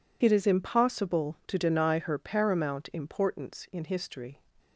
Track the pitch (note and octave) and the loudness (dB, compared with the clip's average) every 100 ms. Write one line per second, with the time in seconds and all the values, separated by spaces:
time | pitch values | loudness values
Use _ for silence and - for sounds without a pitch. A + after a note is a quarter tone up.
0 | _ _ A#3 G#3 G3+ F#3+ - A#3 B3 - | _ _ 4 6 4 2 2 2 2 0
1 | F#3+ E3+ D3 - - F#3 E3+ D#3+ D#3+ D#3+ | -2 0 -2 -6 -6 0 2 2 2 0
2 | E3 D3 - G#3+ G#3+ F3+ D3+ C#3 - E3+ | -2 -4 -2 0 2 0 0 -4 -8 -8
3 | D3 - G3 G3 C3+ - - F3+ D#3+ F3+ | -8 0 0 0 -10 -12 -10 -8 -4 -4
4 | - - A#2+ C#3+ _ _ _ | -4 -10 -12 -14 _ _ _